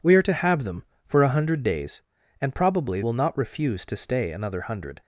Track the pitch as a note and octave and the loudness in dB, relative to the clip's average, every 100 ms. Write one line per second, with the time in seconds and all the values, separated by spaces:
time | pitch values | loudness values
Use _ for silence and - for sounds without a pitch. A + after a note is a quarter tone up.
0 | E3 F#3 F#3+ E3+ F3 E3+ A2 F2 - _ | 8 6 4 0 2 0 -2 -8 -12 _
1 | _ C#3+ C#3 D3 D#3 D#3+ A#2 D#2+ C#2+ - | _ 4 4 2 0 0 0 -2 -6 -12
2 | _ _ _ _ C3+ - F#3 F#3 B2+ F#2 | _ _ _ _ -6 2 2 2 -2 -2
3 | A#2 A#2+ D3+ - B2 - D3+ G2 - G#2+ | -2 0 -2 -2 -4 -2 -2 -2 -6 -8
4 | - B2+ F#2 D#2+ G#2 F#2 - G#2+ D2 C#2 | -2 -2 -2 -4 -6 -6 -6 -8 -8 -12